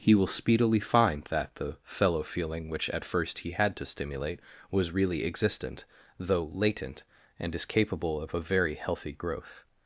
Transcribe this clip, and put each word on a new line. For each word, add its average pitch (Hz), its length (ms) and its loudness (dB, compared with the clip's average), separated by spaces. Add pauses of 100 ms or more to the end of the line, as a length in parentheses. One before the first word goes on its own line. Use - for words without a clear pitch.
He 110 120 8
will 98 100 4
speedily 113 540 4
find 104 460 2
that 78 320 -4
the 71 260 -6
fellow 85 400 0
feeling 80 460 -6
which 78 200 -4
at - 160 -6
first - 340 -2
he 85 120 -6
had 104 240 0
to 71 100 -8
stimulate 71 540 -4 (320)
was 95 180 2
really 90 340 0
existent, - 600 -2 (320)
though 87 340 0
latent, 92 520 -2 (360)
and 85 140 -4
is 80 120 0
capable 85 540 0
of 78 140 -6
a 85 80 -2
very 85 320 0
healthy 82 380 -6
growth. - 520 -8 (220)